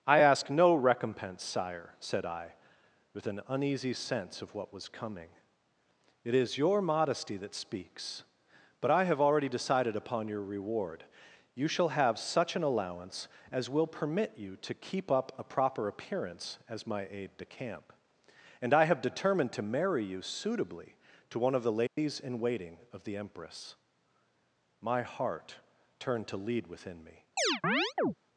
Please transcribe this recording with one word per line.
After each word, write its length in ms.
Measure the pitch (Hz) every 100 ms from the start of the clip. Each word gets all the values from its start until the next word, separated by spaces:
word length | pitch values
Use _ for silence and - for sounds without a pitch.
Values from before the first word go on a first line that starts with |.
| -
'I 120 | 151
ask 300 | 147 135 -
no 240 | 143 175
recompense, 680 | 165 127 120 113 104 98 92
sire,' 520 | - 113 90 87 85 -
said 260 | - 104
I, 300 | 90 85 85 - _ _ _ _ _
with 140 | 104 110
an 140 | 101 -
uneasy 460 | 135 143 135 127
sense 480 | 113 - 123 90 -
of 140 | 95
what 180 | 104 92
was 160 | 95 -
coming. 400 | - 113 95 82 - _ _ _ _ _ _ _ _
'It 100 | 117
is 240 | 127 117 123
your 240 | 156 208
modesty 560 | 180 156 151 123 - 101
that 160 | 101
speaks. 720 | - - 101 85 - - - - _ _ - _ _
But 100 | 123
I 140 | 165
have 180 | 185 143
already 260 | 143 151 139
decided 480 | 123 - 131 120
upon 320 | 104 - 117 110
your 140 | 104
reward. 640 | 98 101 98 113 90 82 - - - - _
You 140 | - 151
shall 220 | - 170
have 280 | 147 127 110
such 380 | - 170 170
an 80 | 196
allowance 640 | 151 117 92 87 92 - - - -
as 180 | 131 120
will 160 | 143
permit 500 | 160 - 151 170 214
you 200 | - 98
to 180 | 95 -
keep 380 | - - 190 -
up 260 | 135 - -
a 60 |
proper 440 | 113 - 135 - 104
appearance 720 | - - 196 98 87 - - -
as 200 | 113 113
my 200 | 104 95
aide 260 | 101 95 -
de 80 |
camp, 480 | 90 - 127 85 - - _ _ _ - - -
and 140 | 120
I 120 | 147
have 180 | 160 143
determined 500 | 120 - 190 190 127
to 80 | -
marry 420 | 107 127 190 151
you 200 | 101 92
suitably 720 | - - 208 226 98 85 85 _ _ - _
to 80 | 117
one 160 | 123
of 80 | 135
the 100 | 117
ladies 480 | 107 120 - 151 -
in 200 | 139 120
waiting 400 | 120 117 87 85 -
of 120 | 98
the 140 | 110 101
Empress.' 580 | 101 - 80 - - - _ _ _ _ _ _ _ _ _ _
My 200 | 107 123
heart 540 | 113 - 123 82 - - _ _ _ _
turned 280 | - 120 101
to 80 | 104
lead 280 | 104 120
within 380 | 85 85 95 85
me. 220 | 80 - _ - 494 254 175 254 415 640 254 - _